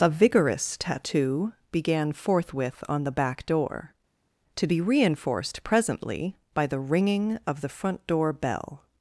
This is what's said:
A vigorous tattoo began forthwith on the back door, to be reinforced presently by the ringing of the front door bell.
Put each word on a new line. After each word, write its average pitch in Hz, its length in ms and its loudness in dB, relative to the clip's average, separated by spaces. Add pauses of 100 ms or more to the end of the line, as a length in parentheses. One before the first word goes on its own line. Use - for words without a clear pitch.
A 175 60 6
vigorous 160 680 4
tattoo 165 720 -2 (180)
began 156 400 0
forthwith 143 800 -2
on 147 140 0
the 139 80 -2
back 131 340 -2
door, - 480 -2 (640)
to 175 100 0
be 165 120 2
reinforced 170 840 0
presently 175 760 -2 (160)
by 151 140 0
the 135 120 -4
ringing 202 680 0
of 143 140 -4
the 139 80 -6
front - 360 -6
door 160 280 2
bell. 143 500 -6 (180)